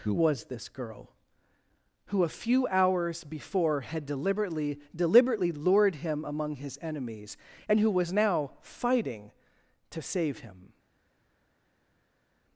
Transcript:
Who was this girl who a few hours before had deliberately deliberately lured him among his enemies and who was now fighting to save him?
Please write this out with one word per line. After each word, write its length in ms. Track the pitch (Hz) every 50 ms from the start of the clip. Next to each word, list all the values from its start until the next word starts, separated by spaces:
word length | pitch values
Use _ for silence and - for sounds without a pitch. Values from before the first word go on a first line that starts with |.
| -
Who 100 | 208 208
was 300 | 175 165 156 147 123 -
this 220 | - 131 113 -
girl 440 | - _ - 123 113 107 113 110 - _ _ _ _ _ _ _ _ _ _ _ _ _ _ _ _ _ _ _
who 160 | - 208 196 175
a 60 | 156
few 380 | - - - 226 247 262 262
hours 560 | - 185 185 185 185 190 180 170 170 165 - -
before 580 | 143 160 143 - - - 190 170 156 151 139
had 260 | 117 - 156 160 147
deliberately 720 | 135 147 131 147 190 196 202 214 185 165 156 151 147 143 143 - - -
deliberately 560 | 147 - 156 190 233 233 254 247 - 185 175
lured 440 | 160 147 147 180 190 208 208 202 165
him 300 | 139 143 165 151 147 156
among 300 | 147 147 151 151 151 147
his 240 | 120 143 139 - -
enemies 560 | 165 160 156 147 127 117 110 107 104 104 - - - - - - - -
and 100 | 214 214
who 120 | 208 220
was 200 | 190 180 175 160
now 420 | 180 202 214 208 185 156 143 135 - -
fighting 720 | - - - - - 233 254 247 196 139 117 107 104 104 _ _ _ _ _ _ _ _ _ _ _ _
to 100 | - 160
save 380 | 139 - - 185 165 151 131 -
him? 340 | - 110 95 90 92 110 _ _ _ _ _ _ _ _ _ _ _ _ _ _ _ _ _ _ _ _ _ _ _ _ _ _ _ _ _ _ _ _ _ _ _ _ _